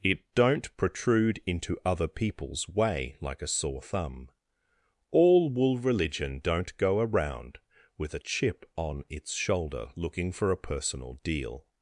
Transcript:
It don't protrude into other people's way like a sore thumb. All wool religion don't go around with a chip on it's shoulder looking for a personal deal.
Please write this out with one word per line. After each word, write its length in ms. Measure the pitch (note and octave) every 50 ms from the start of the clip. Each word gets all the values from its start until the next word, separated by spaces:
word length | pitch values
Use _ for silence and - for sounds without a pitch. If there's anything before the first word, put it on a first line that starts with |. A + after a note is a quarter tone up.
| -
It 160 | F#2+ F#2 - _ _ _
don't 340 | A#2+ A#2+ B2+ C#3+ E3+ - - _
protrude 640 | - - F#2 - - - B2 A#2 A2+ A2 A2+ G#2 - _
into 340 | - F2 E2 - - F2 - _
other 220 | F2+ F#2 E2+ E2
people's 640 | D2+ _ - A#2 G#2+ - - - B1+ - - - -
way 480 | F2+ G#2 A2 A2 F2+ C#2 C2 B1 - _
like 220 | C#2+ C#2 C#2 -
a 40 | E2+
sore 360 | D#2+ - - - D2 C2+ C2+
thumb. 500 | - - - G2 E2+ C#2 C2 B1+ B1+ C2 _ _ _ _ _ _ _ _ _ _ _ _ _ _ _ _
All 400 | - D#3 E3+ F3+ F3+ F3+ E3+ D3
wool 280 | B2 B2 C3 C3 C3
religion 640 | B2 A#2+ C3 B2 G2+ E2 D2+ - - D2 C#2 C2+ C2+ -
don't 320 | E2+ E2+ E2+ F2+ - -
go 240 | - G2 F#2+ G2 G#2+
around 600 | A#2 A2+ G#2+ G2 D2+ D2 C2+ A#1+ B1 - - - _ _ _ - - _ _
with 160 | - D#2+ D2+ -
a 60 |
chip 480 | - - - - - C#3+ A2+ - _ - _ _
on 300 | - E2 D#2 D2 C#2 - _
it's 240 | C#2 D2+ _ - -
shoulder 560 | - - - G2 F2+ E2 D2 - A#1+ A1 - -
looking 380 | E2 E2+ E2 - F2+ F2 F2+ F2
for 180 | - G#2+ F#2+
a 60 | F#2
personal 600 | - - - - C2+ - - - C2+ B1+ B1 B1+ C2+ _
deal. 440 | E2+ D#2+ D2 B1+ A1 A#1+ C2+ _ _ _ _